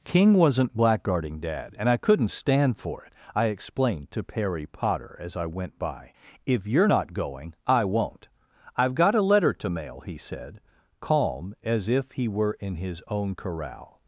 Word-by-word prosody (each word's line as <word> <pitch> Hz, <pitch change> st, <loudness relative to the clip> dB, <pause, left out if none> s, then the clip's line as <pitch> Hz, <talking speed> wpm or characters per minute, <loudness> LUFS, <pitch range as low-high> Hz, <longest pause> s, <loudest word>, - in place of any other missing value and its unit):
"King 195 Hz, +4 st, +6 dB
wasn't 135 Hz, -10 st, +4 dB
blackguarding 95 Hz, -9 st, +1 dB
dad, 80 Hz, -1 st, -7 dB
and 110 Hz, +4 st, +1 dB
I 120 Hz, -, +5 dB
couldn't 210 Hz, -, +3 dB
stand 135 Hz, -4 st, +2 dB
for -, -, -8 dB
it," -, -, -26 dB, 0.2 s
I 110 Hz, +2 st, +3 dB
explained 105 Hz, -, -2 dB
to -, -, -4 dB
Perry 90 Hz, -8 st, -4 dB
Potter -, -, -3 dB
as 85 Hz, 0 st, -9 dB
I 85 Hz, -2 st, -3 dB
went 90 Hz, +2 st, -7 dB
by. -, -, -7 dB, 0.3 s
"If 125 Hz, -6 st, 0 dB
you're 150 Hz, -, +4 dB
not 210 Hz, -, +3 dB
going, 70 Hz, +5 st, -6 dB
I 125 Hz, -4 st, +4 dB
won't." 110 Hz, +3 st, -2 dB, 0.5 s
"I've 130 Hz, +1 st, +2 dB
got 175 Hz, -, +5 dB
a 215 Hz, -, +5 dB
letter 200 Hz, -1 st, +5 dB
to -, -, -5 dB
mail," 80 Hz, -3 st, -6 dB
he -, -, -10 dB
said, -, -, -11 dB, 0.4 s
calm 90 Hz, +11 st, 0 dB
as 115 Hz, -2 st, -1 dB
if 135 Hz, +1 st, 0 dB
he 125 Hz, -3 st, -2 dB
were 105 Hz, +1 st, 0 dB
in 95 Hz, -3 st, -6 dB
his 90 Hz, 0 st, -7 dB
own 100 Hz, -3 st, -2 dB
corral. 80 Hz, -6 st, -9 dB
105 Hz, 180 wpm, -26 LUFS, 90-130 Hz, 0.5 s, King